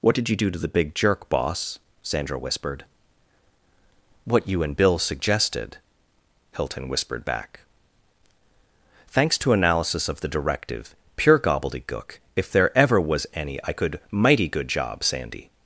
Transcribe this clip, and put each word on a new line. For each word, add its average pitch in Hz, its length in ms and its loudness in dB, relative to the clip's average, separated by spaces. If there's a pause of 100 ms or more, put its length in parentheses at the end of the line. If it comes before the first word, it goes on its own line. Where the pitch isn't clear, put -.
"What 113 140 4
did 120 140 -2
you 117 60 2
do 98 160 0
to 90 80 -8
the 85 80 -4
big 80 280 0
jerk, - 340 0
boss?" 69 500 -2 (240)
Sandra 71 340 -4
whispered. 67 480 -6 (1400)
"What 113 220 2
you 92 160 0
and 73 120 -2
Bill 92 240 6
suggested," - 760 -2 (800)
Hilton 67 340 -6
whispered 62 340 -6
back. - 380 -8 (1500)
"Thanks 147 300 2
to 127 140 4
analysis 85 560 2
of 76 120 -6
the 90 60 -6
directive 69 680 -4 (200)
pure 151 220 6
gobbledygook 69 840 -4 (160)
if - 160 -2
there 92 240 4
ever 123 240 6
was 78 360 0
any 71 280 -6
I - 100 -6
could. 80 260 -4 (100)
Mighty 110 380 4
good 71 200 -4
job, 62 360 -4
Sandy." 58 480 -6 (140)